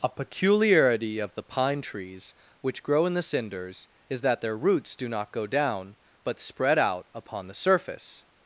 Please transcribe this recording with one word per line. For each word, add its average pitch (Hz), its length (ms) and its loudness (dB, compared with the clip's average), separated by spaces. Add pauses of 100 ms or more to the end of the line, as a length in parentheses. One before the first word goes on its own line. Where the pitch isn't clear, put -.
A 127 60 -2
peculiarity 139 1080 2
of 104 160 -6
the - 80 -8
pine 139 400 -2
trees 95 500 -10 (280)
which 131 200 -4
grow 147 240 4
in 180 80 0
the 175 80 0
cinders 98 680 -6 (220)
is 127 120 -4
that 123 200 2
their 110 160 -2
roots 156 380 0
do 127 120 -6
not 107 240 -4
go 110 140 -2
down 104 500 -2 (280)
but 120 160 -4
spread 143 400 2
out 95 340 0
upon 104 340 -10
the 95 60 -14
surface. - 720 0 (200)